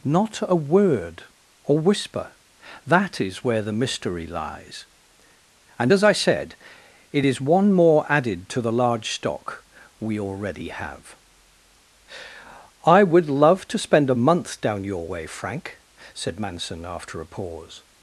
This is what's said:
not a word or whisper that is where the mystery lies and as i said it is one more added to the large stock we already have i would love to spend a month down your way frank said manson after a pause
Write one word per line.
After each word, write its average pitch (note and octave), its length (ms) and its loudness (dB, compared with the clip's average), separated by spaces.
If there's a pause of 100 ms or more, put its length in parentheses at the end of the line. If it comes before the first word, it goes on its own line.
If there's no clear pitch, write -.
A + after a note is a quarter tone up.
not F3 380 0
a F#3 140 0
word D3 680 0 (380)
or D3 140 2
whisper - 560 -2 (540)
that F3 340 2
is F#2+ 220 -6
where A2+ 180 0
the G#2 100 -6
mystery G#2 540 -4
lies D#2+ 640 -12 (880)
and B2 160 2
as F#3 140 4
i G3 80 6
said D#2 420 0 (560)
it C#3+ 160 0
is C3 160 0
one F#3+ 320 4
more E3 340 6
added A#2 420 0
to B2+ 120 -2
the A2+ 100 -2
large A#2 380 0
stock - 560 -8 (340)
we G#2+ 200 -4
already G2 500 -8
have - 480 -14 (1700)
i F3+ 180 8
would E3+ 240 4
love D3 420 4
to A3 100 -4
spend D3 320 2
a B2+ 40 2
month C#3 460 0
down G#2 220 -2
your F2+ 260 -6
way E2+ 200 -8
frank - 540 -10 (320)
said - 280 -8
manson F2+ 440 -8
after F2 360 -10
a D#2+ 60 -12
pause E2+ 580 -14 (180)